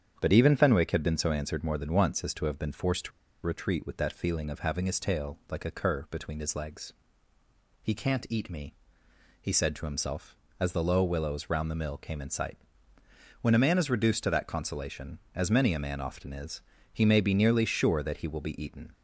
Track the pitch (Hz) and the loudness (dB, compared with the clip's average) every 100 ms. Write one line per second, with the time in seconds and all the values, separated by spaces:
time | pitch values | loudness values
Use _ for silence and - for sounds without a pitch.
0 | _ _ 78 104 135 143 143 101 82 85 | _ _ 6 8 8 6 6 6 4 2
1 | 78 82 82 76 73 76 80 76 73 87 | 0 0 0 -2 -2 -4 -2 -4 0 2
2 | 87 - - - 78 73 76 - 90 87 | 2 0 -8 -4 -4 -2 -6 -2 -2 -2
3 | - _ _ _ 85 80 - 90 - - | -6 _ _ _ -6 -4 -2 -2 -4 -4
4 | 73 - 87 82 76 73 82 80 92 - | -4 -2 -4 -2 -4 -4 -2 -2 -2 -2
5 | - 82 73 71 - 80 - - 98 71 | -2 -2 -4 -10 -10 -6 -6 -2 -2 -2
6 | 76 78 - 76 73 76 78 - - _ | -6 -8 -8 -6 -6 -6 -8 -12 -18 _
7 | _ _ _ _ _ _ _ _ - 107 | _ _ _ _ _ _ _ _ -6 -2
8 | 135 135 - 113 - 80 71 _ _ _ | -2 -2 -2 -4 -4 -8 -10 _ _ _
9 | _ _ _ _ - - 78 78 76 71 | _ _ _ _ -4 0 0 -2 -6 -4
10 | - 73 - _ _ _ 92 87 82 92 | -4 -6 -10 _ _ _ -2 0 2 2
11 | 90 85 78 73 - 78 80 80 76 71 | 2 0 -2 -4 -2 -2 0 -2 -4 -6
12 | - 76 69 - 71 - _ _ _ - | -8 -8 -6 -6 -6 -8 _ _ _ -20
13 | _ - - - 120 113 135 180 160 117 | _ -20 -20 -2 4 6 6 2 2 2
14 | 113 107 101 80 - 80 76 73 71 - | 2 2 0 0 0 -6 -4 -6 -6 -8
15 | 69 82 _ 87 90 117 127 78 71 71 | -12 -12 _ -4 2 4 4 0 -4 -4
16 | 67 - 73 69 76 - _ _ _ - | -6 -8 -12 -10 -10 -14 _ _ _ 2
17 | 107 107 98 98 110 117 110 - 123 78 | 6 6 4 4 4 4 0 2 2 2
18 | 73 76 80 76 78 73 73 - 80 - | -2 -4 -4 -4 -6 -6 -8 -8 -16 -16